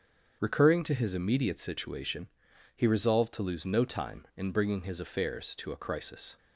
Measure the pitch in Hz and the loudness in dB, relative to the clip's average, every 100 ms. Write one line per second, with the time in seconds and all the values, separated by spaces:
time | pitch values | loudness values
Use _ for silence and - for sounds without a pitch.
0 | _ _ _ _ 107 - 147 175 - 127 | _ _ _ _ -2 6 8 6 2 0
1 | 110 90 92 135 113 85 - 82 - 76 | 0 0 0 2 0 -2 -6 -6 -6 -6
2 | - - 90 _ _ - - _ 117 110 | -6 -8 -10 _ _ -20 -20 _ 2 4
3 | 117 110 113 - 95 87 95 107 123 - | 4 4 2 -2 -4 -2 0 0 0 -2
4 | 64 52 - - 95 92 104 98 90 87 | -6 -10 -18 -6 -2 0 0 -2 -4 -8
5 | 87 - 85 62 - - - - - 80 | -6 -2 -2 -4 -10 -10 -8 -8 -6 -6
6 | - - - - _ | -6 -10 -12 -12 _